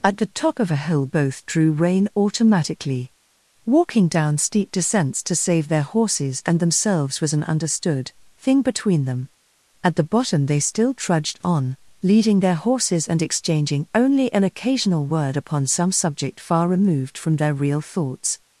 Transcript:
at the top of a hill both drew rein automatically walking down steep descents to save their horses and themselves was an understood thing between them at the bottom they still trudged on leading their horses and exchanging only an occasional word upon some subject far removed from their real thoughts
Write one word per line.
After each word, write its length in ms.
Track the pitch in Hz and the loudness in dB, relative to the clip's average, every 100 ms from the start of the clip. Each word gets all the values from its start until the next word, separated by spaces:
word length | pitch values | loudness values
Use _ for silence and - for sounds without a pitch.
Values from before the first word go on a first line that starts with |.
at 140 | 202 202 | 0 0
the 80 | |
top 340 | 220 - 320 302 | -6 -2 -2 0
of 120 | 196 | -2
a 40 | |
hill 300 | 143 151 151 | -2 0 0
both 400 | 135 160 139 - | 0 0 -2 -4
drew 260 | - 165 156 | -4 2 2
rein 380 | 151 175 185 202 208 | 2 2 2 0 0
automatically 920 | 202 - 226 196 147 165 143 127 127 _ _ _ _ _ - | -2 4 4 4 2 -4 -4 -4 -6 _ _ _ _ _ 2
walking 400 | 294 349 233 170 | 2 4 2 4
down 320 | 165 151 151 | 2 0 0
steep 320 | - 214 196 | 0 0 0
descents 500 | 185 165 214 139 - | -2 0 0 0 -2
to 140 | - | -4
save 320 | 175 - 170 151 | -2 2 0 2
their 160 | 156 | 0
horses 580 | 143 220 220 - 139 131 - | 0 0 0 0 -4 -4 0
and 120 | 170 | 2
themselves 640 | 170 160 220 180 139 - | 2 0 0 0 0 -2
was 120 | 156 | -2
an 100 | 151 | -2
understood 680 | 147 160 156 - 185 139 131 - - _ | 0 -2 -2 -4 -2 -2 -4 -14 -20 _
thing 240 | - 269 | 0 2
between 420 | 254 - 214 165 | 2 -2 0 2
them 240 | 131 127 135 _ _ _ _ _ | 0 -4 -8 _ _ _ _ _
at 140 | 180 156 | -2 -2
the 120 | 156 | -2
bottom 380 | 220 254 156 139 | -2 0 -2 0
they 120 | 147 | -2
still 360 | - - 240 | -2 -2 -2
trudged 440 | 262 - 165 151 - | -2 -2 -2 -2 -6
on 340 | 180 160 127 131 - - | -4 -2 -4 -8 -16 -6
leading 380 | 185 220 214 202 | 2 2 4 2
their 180 | 185 165 | 2 0
horses 500 | 220 262 - 170 - | 0 -2 0 -2 0
and 140 | 165 | -2
exchanging 640 | 156 - - 156 147 143 151 | -2 -4 -2 -2 0 -2 -2
only 400 | 220 262 277 254 | 0 2 2 2
an 100 | 202 | 2
occasional 640 | 190 - 226 262 202 170 | 0 -2 -2 0 0 0
word 320 | 143 160 139 135 | 0 -2 0 -4
upon 300 | - 147 135 | -4 -2 -2
some 240 | - 180 | 0 0
subject 480 | - 170 143 135 - | 0 -2 -4 -8 -8
far 280 | - 165 175 | -2 0 2
removed 480 | 185 202 147 131 | 2 2 2 -2
from 200 | - 165 | -6 -2
their 180 | 151 151 | 0 0
real 280 | 143 143 147 | 0 0 -2
thoughts 580 | 151 196 139 - - - _ _ | -4 -4 -4 -4 -6 -6 _ _